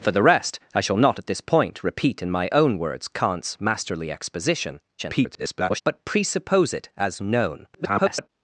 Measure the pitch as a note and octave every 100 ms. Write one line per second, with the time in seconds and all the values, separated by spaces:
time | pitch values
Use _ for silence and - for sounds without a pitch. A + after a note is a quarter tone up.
0 | G#2+ G2 C3 D#3+ - - _ G#2 G2+ G2+
1 | C3 - - F#2+ - E3 F#2+ - F2+ -
2 | C#3+ - F2+ F2+ F2+ C#3 D3+ F#2+ D#2+ C2
3 | - - G#2+ F2+ - - G#2 G#2+ - E2+
4 | D#2+ D2 - F2 C#3+ E3+ D#2 C#2 _ -
5 | E2 - B2+ - - - - - - -
6 | - A3 G3 F#3 - F#3+ E3+ - - -
7 | G2 - G2 A#2+ G2 C#2+ - _ - C#3+
8 | G3 - - _